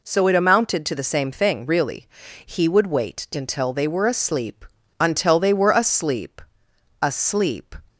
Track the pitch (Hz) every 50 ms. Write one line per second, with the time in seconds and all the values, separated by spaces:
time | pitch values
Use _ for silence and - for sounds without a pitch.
0 | _ - - 202 185 190 185 175 180 185 185 220 233 - - 165 151 - 160 135
1 | 131 - - 147 139 135 131 - 202 208 151 180 151 135 165 175 151 110 64 -
2 | - _ _ - - - - - - - - - 165 165 175 208 208 190 151 131
3 | 113 92 - - - _ - 147 135 - - 147 131 127 127 143 143 151 165 185
4 | 202 233 247 - - - 160 135 117 104 - _ - - _ _ _ _ _ _
5 | 160 165 160 - - 180 160 165 185 196 202 190 196 208 - 220 233 - - -
6 | 170 151 131 113 85 - _ - - _ _ _ _ _ _ _ _ _ _ _
7 | - 143 135 - - - - 208 202 160 110 73 - _ - - - _ _